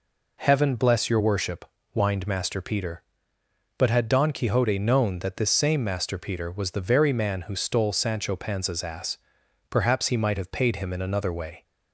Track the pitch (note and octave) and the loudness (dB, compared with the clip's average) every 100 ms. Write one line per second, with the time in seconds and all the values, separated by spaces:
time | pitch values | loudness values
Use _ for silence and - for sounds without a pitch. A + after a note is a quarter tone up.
0 | _ _ _ _ - C#3 C#3+ A#2+ B2 A#2 | _ _ _ _ 4 4 4 4 4 4
1 | - A2+ G#2 G2+ - E2+ - _ _ A2+ | 2 2 2 0 -2 -6 -12 _ _ 0
2 | G2+ G2+ F#2 F#2+ - G2 - G#2 F2 E2 | 0 0 -2 -2 -2 -6 -4 -4 -4 -8
3 | _ _ _ _ _ _ _ _ A#2+ A#2+ | _ _ _ _ _ _ _ _ 4 4
4 | A2+ C3 D#3 - A2 A#2 A2+ G2 G#2+ C3+ | 4 2 2 0 0 2 2 2 2 4
5 | A2 F2+ F#2+ - G#2+ - D3 D#3 A2 F2+ | 2 0 -4 -2 0 2 2 0 0 -4
6 | - F#2 - F2 E2+ F#2+ F#2+ G2+ F2+ B2+ | -4 -6 -6 -4 -4 -4 -4 -4 2 2
7 | D3+ B2 G#2+ F#2+ F2 G2 - A#2+ G#2+ - | 4 0 -2 -4 -6 -6 -2 0 0 0
8 | A#2 A2 - F#2+ - G2 F#2+ E2+ E2+ E2 | -2 -2 -4 -4 -4 -4 -4 -4 -6 -8
9 | - - _ _ _ _ _ A#2+ G2+ B2+ | -10 -10 _ _ _ _ _ 0 2 0
10 | - A#2+ G#2+ G2 F#2 - B2+ - F#2+ F2+ | 0 0 0 0 -4 -2 0 0 -4 -4
11 | F#2+ G2+ G2 E2+ D#2+ D#2+ _ _ _ | -2 -2 -2 -4 -8 -12 _ _ _